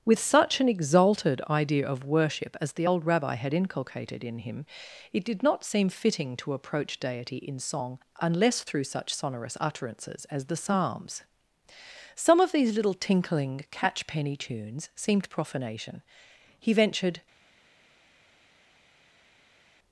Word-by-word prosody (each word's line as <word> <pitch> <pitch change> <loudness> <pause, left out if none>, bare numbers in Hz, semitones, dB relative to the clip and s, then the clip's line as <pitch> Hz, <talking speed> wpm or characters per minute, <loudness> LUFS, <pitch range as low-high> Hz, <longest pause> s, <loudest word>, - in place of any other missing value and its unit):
With 225 -1 +6
such 310 0 +5
an 260 - +5
exalted 180 - +4
idea 150 -2 +2
of 135 -1 -5
worship 155 0 +1
as 150 -3 -3
the 170 0 -1
old 175 -2 +2
rabbi 170 -4 +2
had 140 +5 -3
inculcated 165 -9 -4
in 115 -1 -8
him, 120 +5 -10 0.4
it 195 - -2
did 230 -3 -4
not 300 +2 +3
seem 205 -4 +2
fitting 165 - -1
to 145 - -5
approach 140 +2 -4
Deity 125 +1 -6
in 140 -1 -9
song 125 0 -5 0.2
unless 215 +9 +3
through 145 -3 -3
such 135 - -4
sonorous 125 -5 -6
utterances 150 +1 -6
as 140 -3 -6
the 170 - -3
psalms. 190 +2 -2 0.9
Some 335 +2 +7
of 365 -2 +4
these 255 -8 +3
little 210 -4 +2
tinkling, 165 -8 0
catch 190 - -1
penny 145 -2 -4
tunes 125 +3 -9
seemed 205 -6 +1
profanation. 130 -9 -7 0.6
He 225 - +2
ventured 190 -5 +3
160 Hz, 135 wpm, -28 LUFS, 135-195 Hz, 0.9 s, Some